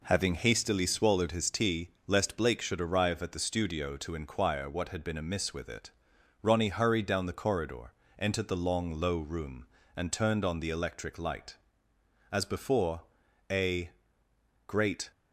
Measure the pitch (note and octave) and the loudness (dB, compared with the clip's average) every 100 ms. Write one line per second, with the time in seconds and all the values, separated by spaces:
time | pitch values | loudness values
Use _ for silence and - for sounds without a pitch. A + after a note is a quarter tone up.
0 | - F2+ F#2 E2+ A#2 A#2 - G2 F2+ - | 4 4 4 4 4 4 2 2 2 4
1 | A2 F#2+ E2+ F2+ - - G#2+ E2+ F2 _ | 4 4 2 -2 -4 0 0 0 -6 _
2 | - G2+ - - A#2 A2 - F2+ E2+ F#2 | 2 2 2 2 2 2 -2 -4 0 4
3 | F2+ F2 F2 D#2+ - A2+ G#2 D#2+ C#2 C#2 | 2 0 -6 -6 -2 0 0 -2 -4 -6
4 | - D#2+ D2+ - F#2 D2 C#2 D#2+ F2 F2+ | -6 -6 -6 0 0 0 -4 -6 -6 -6
5 | E2 D#2 D#2+ G2 - C#2 B1 G#1+ - _ | -6 -6 -4 -4 -4 -8 -10 -14 -14 _
6 | _ _ _ _ G#2 A2+ G#2+ G2+ A#2 A2+ | _ _ _ _ 4 4 4 2 2 2
7 | G2+ F#2+ F2+ - A2 F#2 D2 B1 A#1+ _ | 2 0 0 -2 0 0 -2 -8 -14 _
8 | _ - G#2 G#2 G#2 F#2 F2 F2+ F2 D#2 | _ -4 -2 -2 -2 0 2 0 -2 -2
9 | F2+ E2+ D2 E2 C#2+ B1+ - _ _ - | 0 0 -2 -6 -6 -10 -16 _ _ -6
10 | F2 - A2 G#2+ F#2+ E2 D#2+ E2 E2+ - | -4 0 2 2 0 0 -2 -2 -4 -4
11 | - - E2 C#2 - - _ _ _ _ | -12 -6 -6 -6 -12 -20 _ _ _ _
12 | _ _ _ G2+ F#2+ F#2+ - C3 F2 E2 | _ _ _ -4 -2 -6 0 2 2 -2
13 | - _ _ _ _ F#2+ F#2 F2+ F2 _ | -12 _ _ _ _ 0 2 0 -4 _
14 | _ _ _ _ _ _ - G2+ G#2+ - | _ _ _ _ _ _ -4 0 0 0
15 | - _ _ | -10 _ _